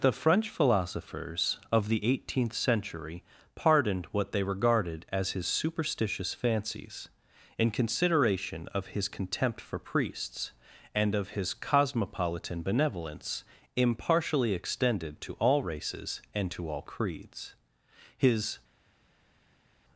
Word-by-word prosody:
The 135 Hz, -, +6 dB
French 180 Hz, -, +3 dB
philosophers 105 Hz, -, +1 dB
of 110 Hz, -2 st, +4 dB
the 110 Hz, -1 st, +1 dB
eighteenth 125 Hz, -1 st, 0 dB
century 90 Hz, -, -1 dB, 0.3 s
pardoned 110 Hz, -, +4 dB
what 100 Hz, -1 st, -2 dB
they 100 Hz, -, +1 dB
regarded 100 Hz, -4 st, +1 dB
as 95 Hz, 0 st, 0 dB
his 90 Hz, -2 st, -4 dB
superstitious 150 Hz, -, 0 dB
fancies 110 Hz, -3 st, -3 dB, 0.5 s
in 115 Hz, +1 st, +5 dB
consideration 115 Hz, -, +2 dB
of 100 Hz, +1 st, -4 dB
his 100 Hz, -, +1 dB
contempt 95 Hz, -2 st, -2 dB
for -, -, -6 dB
priests, -, -, -3 dB, 0.4 s
and 105 Hz, 0 st, +3 dB
of 100 Hz, -1 st, -1 dB
his 95 Hz, -3 st, -2 dB
cosmopolitan 95 Hz, -, 0 dB
benevolence, 95 Hz, -, -1 dB, 0.3 s
impartially 125 Hz, 0 st, +3 dB
extended 90 Hz, -, -1 dB
to -, -, -7 dB
all 135 Hz, +5 st, +4 dB
races 80 Hz, -, -5 dB
and 100 Hz, -4 st, -1 dB
to 85 Hz, -2 st, -6 dB
all 75 Hz, -2 st, -4 dB
creeds. -, -, -6 dB, 0.6 s
His 115 Hz, -5 st, +3 dB
105 Hz, 110 wpm, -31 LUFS, 95-125 Hz, 0.6 s, The